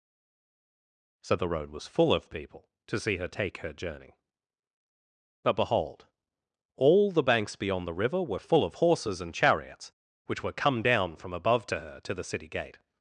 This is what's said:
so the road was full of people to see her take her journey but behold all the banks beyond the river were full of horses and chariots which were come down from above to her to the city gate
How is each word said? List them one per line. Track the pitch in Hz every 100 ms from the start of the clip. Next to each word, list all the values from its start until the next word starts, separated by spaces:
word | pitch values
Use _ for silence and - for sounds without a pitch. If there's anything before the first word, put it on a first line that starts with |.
| _ _ _ _ _ _ _ _ _ _ _ _
so | -
the | 92 90
road | 80 73
was | 76 -
full | - 165
of | 87 -
people | 82 71 - _ _ -
to | 110
see | 113 90
her | 87
take | - 95 -
her | 82
journey | 73 90 71 65 _ _ _ _ _ _ _ _ _ _ _ _ _
but | 127 110
behold | 101 110 76 - - _ _ _ _ _ _ -
all | 135 190 208
the | 165
banks | 127 117 104
beyond | - 98 92 87
the |
river | 82 117 180
were | 165 90
full | - 156
of | 87
horses | - 170 160 113 90
and | 87
chariots | - 147 90 65 - - _ _ _ -
which | 107
were | 98
come | - 147 123
down | 117 120 90 78
from | 95
above | 87 113 120 -
to | 87
her | 78 69
to | -
the | 101
city | 87 104 73
gate | 92 73 - _ _